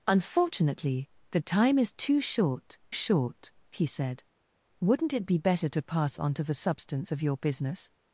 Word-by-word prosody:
"Unfortunately 175 - +1 0.2
the 175 - +1
time 225 - +4
is 235 -5 +2
too 285 +1 +3
short 200 - 0
short," 145 - -1 0.2
he 170 - -1
said. 130 -2 -3 0.6
"Wouldn't 275 - +2
it 245 -7 -1
be 180 -2 +2
better 175 -1 +1
to 155 - -2
pass 150 -2 -1
on 145 -1 -1
to 160 - -2
the 150 0 -2
substance 150 -2 -1
of 155 0 -4
your 140 -2 0
business? 140 +3 -3
160 Hz, 160 wpm, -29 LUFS, 140-200 Hz, 0.6 s, time